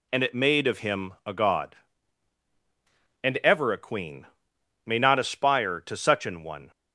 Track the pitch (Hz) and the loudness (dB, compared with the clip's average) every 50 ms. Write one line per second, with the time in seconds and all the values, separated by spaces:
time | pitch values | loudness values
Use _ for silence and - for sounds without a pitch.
0 | _ _ - 127 131 123 - 123 135 143 151 147 139 127 110 - - 107 101 98 | _ _ -2 -2 -2 -2 0 0 2 2 2 4 2 0 -2 -2 -2 -4 -2 -2
1 | 95 92 - _ _ 107 98 98 107 101 90 78 73 - - - _ _ _ _ | -4 -8 -12 _ _ -10 -2 2 2 2 2 0 -2 -8 -16 -20 _ _ _ _
2 | _ _ _ _ _ _ _ _ _ _ _ _ _ _ _ _ _ _ _ _ | _ _ _ _ _ _ _ _ _ _ _ _ _ _ _ _ _ _ _ _
3 | _ _ _ _ - 131 131 - - 160 196 165 143 117 - - - - 120 104 | _ _ _ _ -4 -2 -2 2 4 4 4 4 2 -2 -2 -4 -6 -8 -8 -8
4 | 90 78 71 67 - - _ _ _ _ _ _ _ _ _ _ _ 113 113 117 | -8 -8 -12 -16 -18 -20 _ _ _ _ _ _ _ _ _ _ _ -4 -2 2
5 | 131 135 135 131 117 - - _ - 139 139 131 110 95 87 82 _ - 110 - | 4 4 4 4 0 -4 -4 _ 2 2 2 2 0 -2 -4 -8 _ -10 -10 -2
6 | - 156 147 - - 117 92 82 80 80 76 73 69 - _ _ _ _ | 2 2 2 2 0 -10 -10 -10 -12 -12 -14 -14 -16 -20 _ _ _ _